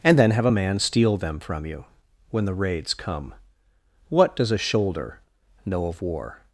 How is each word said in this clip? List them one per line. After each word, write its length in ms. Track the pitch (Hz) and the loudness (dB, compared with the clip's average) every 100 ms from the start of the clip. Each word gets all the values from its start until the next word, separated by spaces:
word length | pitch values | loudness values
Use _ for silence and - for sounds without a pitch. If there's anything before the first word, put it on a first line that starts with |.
And 140 | 165 156 | 6 6
then 140 | 110 | 6
have 140 | 110 | 4
a 60 | 120 | 2
man 300 | 104 95 98 | 2 2 0
steal 380 | - 117 113 101 | 0 2 2 2
them 220 | 85 78 | -4 -8
from 260 | - 78 78 | -8 -8 -8
you 200 | 78 - _ _ _ _ | -12 -14 _ _ _ _
when 160 | 113 101 | -4 -2
the 80 | |
raids 400 | 92 95 85 69 | -2 -2 -4 -6
come! 400 | - - 78 69 - _ _ _ _ _ _ _ | -8 -6 -8 -10 -16 _ _ _ _ _ _ _
What 260 | 160 185 - | 2 2 2
does 160 | 117 | -2
a 60 | 107 | 0
shoulder 640 | - 110 98 80 57 - _ _ _ _ - | 0 0 0 -4 -10 -14 _ _ _ _ -6
know 220 | 90 85 | -4 -4
of 140 | 85 | -6
war?" 400 | 90 78 55 - _ | -6 -6 -10 -16 _